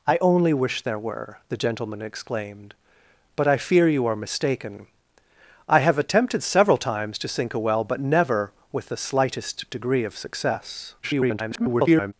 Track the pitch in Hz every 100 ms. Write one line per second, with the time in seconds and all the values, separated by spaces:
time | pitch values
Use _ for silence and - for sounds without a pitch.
0 | - 170 180 180 170 143 127 - 127 107
1 | 110 113 110 - _ 117 120 113 110 104
2 | 107 - - 117 104 101 101 - _ _
3 | _ _ _ - 143 139 - 180 170 143
4 | 117 107 104 - 143 127 107 101 101 _
5 | _ _ _ _ - _ - 156 143 147
6 | 147 208 247 220 - - 196 139 135 107
7 | 107 107 110 - 120 120 110 110 107 131
8 | 135 156 160 110 101 _ _ 135 - 120
9 | - 135 131 - - - - 117 120 131
10 | 107 - - - 139 110 - - - _
11 | - 147 127 110 110 - 233 120 139 160
12 | -